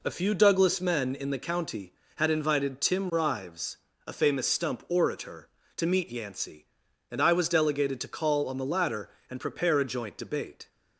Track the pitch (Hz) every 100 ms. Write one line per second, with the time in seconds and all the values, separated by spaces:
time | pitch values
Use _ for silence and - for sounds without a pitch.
0 | 147 - 190 196 208 190 190 - 180 165
1 | 131 135 139 135 - 175 156 110 92 _
2 | _ - 156 156 151 147 139 127 - 185
3 | 190 165 156 113 95 80 - - _ _
4 | - - 151 139 - - 160 123 - 180
5 | 151 98 - 82 - _ _ - 170 185
6 | - 120 104 95 - 78 _ _ _ _
7 | _ 123 156 175 160 165 156 143 139 131
8 | - - 156 147 131 131 135 180 160 110
9 | 95 - _ 127 139 - 175 147 135 127
10 | 110 - 107 147 90 - - _ _